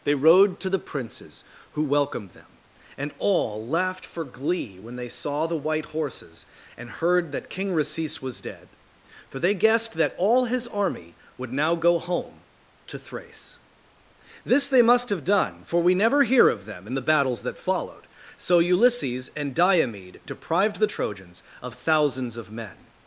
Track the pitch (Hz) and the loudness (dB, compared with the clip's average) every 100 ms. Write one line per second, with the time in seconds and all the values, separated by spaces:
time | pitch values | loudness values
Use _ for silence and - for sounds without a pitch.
0 | 147 147 151 185 196 170 190 180 - 139 | 0 4 6 8 6 2 -2 -2 -4 -6
1 | 113 - 80 - - - - 151 151 147 | -6 -8 -10 -18 -20 -20 -10 -4 0 2
2 | 143 123 98 90 - - _ _ - - | 0 -4 -10 -16 -20 -20 _ _ -20 -8
3 | 147 - 202 185 123 107 113 160 185 185 | -8 -2 0 2 0 -4 -2 -2 -2 -6
4 | - 175 143 120 143 180 120 92 110 123 | -10 -8 -8 -4 -2 -2 -4 -10 -10 -8
5 | 123 - 147 147 160 160 147 156 151 156 | -6 -4 -4 -2 -2 -2 -2 -4 -4 -4
6 | 147 - 107 104 - - - - 120 - | -4 -6 -16 -18 -18 -20 -20 -14 -14 -2
7 | 165 180 165 135 - - 196 170 143 - | 2 2 0 -8 -8 -6 -2 0 0 0
8 | 156 - 131 117 113 90 90 _ _ _ | -2 -2 -4 -6 -10 -10 -18 _ _ _
9 | - - - 135 175 196 214 220 - 160 | -20 -20 -12 -2 0 2 4 4 0 0
10 | 147 - 196 247 240 247 - 202 196 110 | 0 2 2 4 2 -2 -2 0 -2 -2
11 | 85 - - - 123 131 156 170 170 175 | -10 -20 -20 -10 -4 -2 0 2 2 2
12 | - 170 - - _ _ _ _ - 135 | 0 -4 -4 -14 _ _ _ _ -12 -12
13 | - 120 85 - - - _ _ _ _ | -10 -12 -10 -12 -12 -14 _ _ _ _
14 | _ _ - - 147 269 - 262 233 240 | _ _ -20 -18 2 2 6 4 6 4
15 | - 185 139 196 113 85 - 170 170 185 | 2 -2 2 2 0 -4 -2 2 4 4
16 | 220 285 214 254 170 107 98 90 98 135 | 2 2 4 6 6 4 -6 -10 -4 -2
17 | 139 156 131 120 120 - - 185 95 - | 2 2 2 0 -4 -4 -2 -2 -2 -10
18 | - - - - - 175 175 185 240 - | -20 -20 -20 -8 2 4 4 4 4 4
19 | 131 123 123 151 143 131 180 185 131 104 | 0 -2 -6 -6 -4 2 4 4 2 -4
20 | 92 - - 135 - 165 214 175 208 - | -12 -14 -12 -12 -2 0 0 0 -2 0
21 | 120 95 90 87 - - 127 - - 156 | -4 -4 -12 -16 -16 -12 -12 -6 0 2
22 | 147 127 123 113 101 110 107 - - _ | 2 0 -6 -6 -8 -10 -10 -14 -20 _